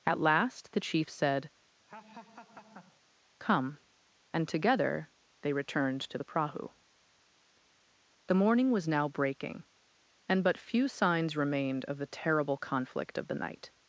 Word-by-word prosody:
At 165 - +2
last 160 +11 +3
the 215 - +1
chief 160 -5 -1
said, 140 +1 0 1.9
"Come," 135 +2 +1 0.5
and 165 -1 0
together 170 - +2 0.3
they 145 - 0
returned 140 -1 -1
to 125 - -6
the 140 - -7
prahu. 150 -1 -3 1.6
The 185 - +3
morning 230 +7 +5
was 200 -9 +1
now 150 -1 +2
breaking, 140 -1 -3 0.6
and 190 0 +4
but 180 -2 +3
few 245 +4 +1
signs 165 - +1
remained 140 -2 0
of 140 0 -6
the 140 - -5
terrible 150 -1 0
conflict 130 -1 -4
of - - -5
the - - -3
night. - - -8
155 Hz, 130 wpm, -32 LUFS, 140-180 Hz, 1.9 s, morning